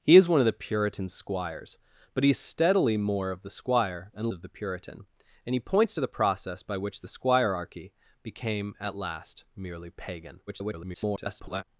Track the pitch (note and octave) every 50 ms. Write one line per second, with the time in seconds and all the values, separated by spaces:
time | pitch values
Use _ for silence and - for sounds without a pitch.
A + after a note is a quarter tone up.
0 | _ - E3 F#3 F3+ F3 F3 D3 B2 A2+ G#2+ _ - - G#2+ G#2+ G#2 G#2 - -
1 | F#2+ F#2 - - - - G2 F2+ F2+ E2+ D#2+ D2 - - - _ _ _ _ -
2 | - _ _ - C#3 C#3 C3+ - - - - - D#3+ F3 G3 G3 D3+ A#2 A2 G#2+
3 | G#2 G2+ G2+ G2 F#2+ F#2+ F#2 F#2+ G2 G2 - - - - B2 A#2+ G#2+ F#2+ F2+ F2
4 | F#2+ G#2+ _ G#2+ G#2+ A#2 G2 E2+ F2 - _ - G#2 G2 F#2 F2 - - - D#2+
5 | F#2+ _ _ _ _ _ _ _ _ A#2+ B2+ B2+ - - - G3+ A3+ A3 - E3
6 | C3+ - - - A2+ G2+ F#2+ - - F#2+ F2 - - - G#2 F#2+ G2 G2+ - -
7 | - - - - - B2+ B2 B2+ B2 G#2 F#2+ F2 F2 - - E2+ D#2+ G2 _ _
8 | _ _ _ _ _ A2+ - - - A2+ G#2+ G#2 G2+ G#2 G2+ _ G2+ G2+ F2+ G2
9 | F#2+ F2 E2 D#2 - - - - - _ _ G2 F#2+ F#2 E2+ E2+ F2 F2 _ -
10 | - - F2 E2+ D#2+ D2 - - _ - G#2 - G2+ G#2 F#2+ E2 F2 F#2 F2+ -
11 | - G#2 G2+ F#2+ - G2+ - - - - - G2 F#2+ _ _